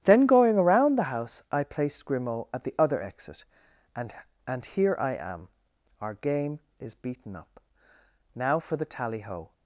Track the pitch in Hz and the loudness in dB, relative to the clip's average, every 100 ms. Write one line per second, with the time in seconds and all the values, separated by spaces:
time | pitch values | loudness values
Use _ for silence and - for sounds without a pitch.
0 | - 220 269 254 240 208 175 208 294 262 | 8 6 8 6 6 4 4 4 4 2
1 | 139 120 117 - _ 143 143 - 147 - | -2 -4 -6 -10 _ -4 -4 -2 -4 -4
2 | - 131 123 117 - 123 131 - 156 143 | -4 -4 -4 -6 -8 -8 -8 0 2 2
3 | 98 - - - - _ _ _ _ - | -6 -10 -14 -14 -20 _ _ _ _ -12
4 | 117 - - _ - 127 - - 196 - | -12 -14 -20 _ -10 -10 -6 0 0 0
5 | 131 101 87 87 90 _ _ _ _ _ | -4 -4 -8 -12 -14 _ _ _ _ _
6 | 107 104 143 143 143 151 _ _ 117 - | -12 -6 -4 -2 -4 -8 _ _ -16 -10
7 | 127 123 110 90 - - _ _ _ _ | -10 -10 -12 -16 -16 -20 _ _ _ _
8 | _ _ _ 120 131 160 - 156 156 - | _ _ _ -6 -2 -2 -2 -6 -6 -6
9 | 117 110 104 87 80 _ | -6 -6 -10 -12 -12 _